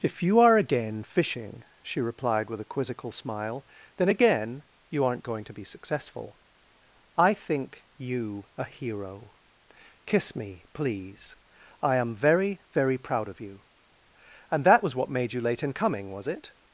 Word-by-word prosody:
"If -, -, -2 dB
you 200 Hz, +7 st, +6 dB
are 235 Hz, -1 st, +10 dB
again 110 Hz, -, 0 dB
'fishing'," 115 Hz, -, -2 dB, 0.2 s
she -, -, -5 dB
replied 115 Hz, -2 st, -1 dB
with 110 Hz, -1 st, -6 dB
a -, -, -11 dB
quizzical 125 Hz, -3 st, -5 dB
smile, 110 Hz, +5 st, -7 dB, 0.3 s
"then 185 Hz, 0 st, +2 dB
again 175 Hz, -, +4 dB, 0.3 s
you 145 Hz, -4 st, 0 dB
aren't 125 Hz, -1 st, 0 dB
going 110 Hz, -3 st, -6 dB
to 110 Hz, -, -14 dB
be 105 Hz, 0 st, -13 dB
successful. -, -, -7 dB, 0.8 s
I 180 Hz, +5 st, +7 dB
think 155 Hz, -9 st, -5 dB
you 115 Hz, -6 st, -5 dB
a -, -, -3 dB
hero. 100 Hz, -7 st, -9 dB, 0.7 s
Kiss -, -, +1 dB
me, 95 Hz, -4 st, -10 dB
please. 105 Hz, -9 st, -6 dB, 0.5 s
I 135 Hz, -3 st, +3 dB
am 120 Hz, -2 st, 0 dB
very, 175 Hz, -, +3 dB
very 130 Hz, -1 st, +2 dB
proud 110 Hz, -4 st, -3 dB
of 95 Hz, -4 st, -13 dB
you. 100 Hz, -2 st, -14 dB, 0.9 s
And 155 Hz, -3 st, +1 dB
that 195 Hz, +2 st, +9 dB
was 150 Hz, -9 st, -2 dB
what 130 Hz, -, -1 dB
made 125 Hz, -3 st, -2 dB
you 125 Hz, -, -3 dB
late 120 Hz, +5 st, -1 dB
in 140 Hz, -2 st, -1 dB
coming, 100 Hz, -5 st, -1 dB
was 100 Hz, +1 st, -10 dB
it?" -, -, -6 dB
125 Hz, 160 wpm, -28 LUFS, 110-145 Hz, 0.9 s, are